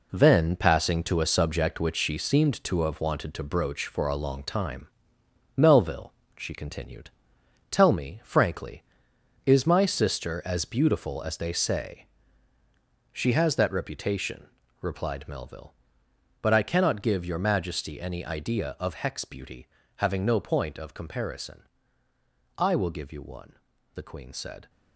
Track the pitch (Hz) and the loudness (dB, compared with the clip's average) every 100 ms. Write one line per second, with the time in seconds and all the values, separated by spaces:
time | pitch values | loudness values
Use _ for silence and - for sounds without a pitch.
0 | _ 92 147 104 80 90 87 80 - 85 | _ 6 8 8 4 4 4 4 4 0
1 | 82 87 80 - 82 76 80 - 82 - | 2 0 2 2 2 2 0 0 -2 0
2 | - 78 - 143 156 - - 87 78 76 | -4 -4 2 4 4 0 -2 0 0 0
3 | 78 76 78 - 73 87 73 71 - - | -2 -2 -6 -8 -2 -2 -2 -4 -6 -2
4 | 73 71 73 67 69 110 85 64 - _ | -2 -2 -4 -6 -6 -4 -4 -6 -14 _
5 | _ _ _ _ _ - 160 139 80 64 | _ _ _ _ _ 4 8 8 6 -6
6 | 50 _ _ - - - 73 - 64 57 | -12 _ _ -14 -12 -8 -8 -8 -10 -14
7 | - _ _ _ _ _ _ - 190 92 | -18 _ _ _ _ _ _ 6 6 6
8 | 69 104 - 156 98 - 60 - _ _ | -2 -12 0 2 2 0 -12 -14 _ _
9 | _ _ _ _ - 135 - 175 196 - | _ _ _ _ 4 4 6 4 2 2
10 | 104 - 85 82 90 87 - 117 156 101 | 0 0 -6 -6 -2 -4 -2 0 2 2
11 | 78 69 - - 85 87 - 87 50 - | -2 -6 -6 -6 -4 -2 -2 -2 -4 -14
12 | _ _ _ _ _ _ _ _ _ _ | _ _ _ _ _ _ _ _ _ _
13 | _ - 131 120 165 139 101 92 - - | _ -2 0 2 2 2 0 0 -6 -6
14 | - 101 - - - _ _ _ 87 - | -4 -2 -4 -10 -18 _ _ _ -8 -4
15 | 80 71 - 69 62 - - _ _ _ | -6 -6 -10 -12 -12 -14 -18 _ _ _
16 | _ _ _ _ 110 110 104 175 180 107 | _ _ _ _ 4 4 4 2 2 2
17 | 113 95 87 82 104 101 87 82 - 73 | 0 0 -2 -2 2 0 0 -8 -8 -8
18 | 90 87 62 80 76 117 71 - 92 - | -6 -6 -6 -6 -2 -2 -4 -4 -6 -2
19 | 139 - - - - - - _ _ - | -6 -6 -12 -12 -14 -14 -18 _ _ -2
20 | 98 95 101 110 - 151 80 - 78 - | 0 2 2 0 0 -2 -2 -6 -12 -10
21 | 80 123 101 65 - 50 _ _ _ _ | -8 -6 -6 -8 -12 -14 _ _ _ _
22 | _ _ _ _ _ - 185 165 87 80 | _ _ _ _ _ -2 2 2 0 -2
23 | 71 73 - 60 50 _ _ _ _ - | -10 -12 -12 -16 -18 _ _ _ _ -14
24 | - 76 64 - - 50 - _ _ | -12 -14 -12 -12 -12 -12 -18 _ _